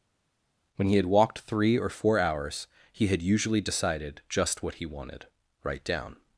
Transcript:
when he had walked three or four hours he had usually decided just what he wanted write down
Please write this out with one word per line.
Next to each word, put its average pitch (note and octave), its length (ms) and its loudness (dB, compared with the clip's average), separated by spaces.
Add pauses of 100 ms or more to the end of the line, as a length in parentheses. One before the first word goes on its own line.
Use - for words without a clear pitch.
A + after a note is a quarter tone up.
(760)
when G2 120 2
he G2+ 80 4
had G2 80 4
walked G2+ 360 4
three A2 360 2
or G2+ 120 -4
four A2 300 2
hours D2+ 480 -2 (260)
he A2 140 0
had F#2 160 0
usually G#2+ 380 2
decided D#2+ 680 -4
just - 340 -2
what E2 120 -4
he E2 120 -8
wanted C#2+ 400 -12 (380)
write C#2 200 -6
down - 340 -6 (180)